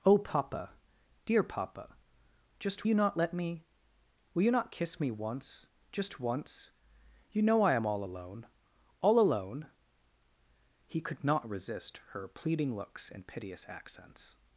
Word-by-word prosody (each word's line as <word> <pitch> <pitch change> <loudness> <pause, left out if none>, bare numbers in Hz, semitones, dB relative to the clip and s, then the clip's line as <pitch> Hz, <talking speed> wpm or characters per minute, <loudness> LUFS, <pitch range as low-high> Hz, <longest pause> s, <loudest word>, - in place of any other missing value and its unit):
Oh, 195 +1 +10
papa, 205 - -2 0.5
dear - - +5
papa, - - -7 0.6
just 200 0 -2
you 220 0 +4
not 205 -3 +4
let 170 +1 +2
me 170 -2 -4 0.7
will 175 - +3
you 230 - +7
not 240 -2 +2
kiss 170 0 -2
me 140 -5 +1
once, 110 +5 -5 0.2
just 200 -6 -3
once? 125 +4 -2 0.6
You 215 0 +2
know 225 0 +7
I 190 -7 +7
am 115 -3 +2
all 105 -1 0
alone! 90 +4 -10 0.6
all 215 +5 +8
alone!" 130 - +2 1.2
He 160 - -3
could 165 - -6
not 145 -3 +3
resist 100 -4 -5
her 95 -1 -7
pleading 155 - -1
looks 100 -1 -7
and 95 -2 -14
piteous 95 -7 -8
accents. - - -9
155 Hz, 145 wpm, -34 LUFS, -, 1.2 s, Oh